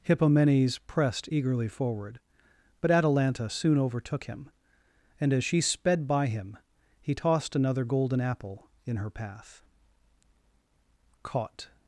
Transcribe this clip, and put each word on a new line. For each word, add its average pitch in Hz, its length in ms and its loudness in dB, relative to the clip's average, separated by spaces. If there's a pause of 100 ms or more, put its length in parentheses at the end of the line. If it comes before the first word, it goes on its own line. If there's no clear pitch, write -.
Hippomenes 147 840 4
pressed - 440 -2
eagerly 127 380 -2
forward, 110 520 -6 (600)
but 170 100 2
Atalanta 139 580 2
soon 151 300 2
overtook 127 460 -4
him 120 260 -14 (720)
and 139 120 2
as 131 100 2
she 170 220 0
sped 175 440 -2
by 143 200 0
him 107 320 -6 (420)
he 143 140 -4
tossed 160 440 0
another 131 280 0
golden 131 360 0
apple 120 480 -6 (180)
in 120 100 -4
her 104 160 -4
path. 104 500 -14 (1600)
Caught - 460 -6 (200)